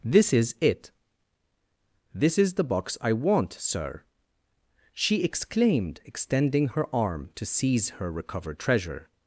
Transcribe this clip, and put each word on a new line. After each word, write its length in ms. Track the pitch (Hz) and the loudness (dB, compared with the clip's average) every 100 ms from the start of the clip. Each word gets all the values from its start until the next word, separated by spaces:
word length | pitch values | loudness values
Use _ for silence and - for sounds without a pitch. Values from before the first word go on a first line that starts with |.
This 300 | 110 180 220 | 6 4 6
is 220 | 123 117 - | 2 2 2
it, 320 | 151 - - _ _ _ _ _ _ _ _ _ _ _ _ | 0 0 -10 _ _ _ _ _ _ _ _ _ _ _ _
this 240 | 95 151 202 | 0 2 4
is 180 | 196 | 2
the 80 | 180 | 2
box 340 | 143 95 - - | 0 0 -2 -6
I 140 | 117 | -2
want, 400 | 113 156 202 90 | 0 2 2 0
sir!" 500 | - - 92 71 - _ _ _ _ _ _ _ _ _ | -6 -6 -4 -6 -10 _ _ _ _ _ _ _ _ _
she 300 | - - 214 | -6 0 0
exclaimed, 760 | 175 - - 214 240 147 87 76 | 0 -4 -4 2 2 2 -2 -8
extending 680 | - - - 131 143 143 139 | -14 -12 -2 0 2 2 0
her 240 | 160 - | -2 -4
arm 360 | 123 104 80 69 | -2 -2 -4 -10
to 100 | - | -10
seize 460 | 110 - 131 123 107 | -8 -2 0 0 -2
her 200 | - 90 | -6 -6
recovered 480 | 82 - 95 80 76 | -6 -8 -8 -8 -6
treasure. 520 | - 120 82 69 - _ | 0 0 0 -10 -14 _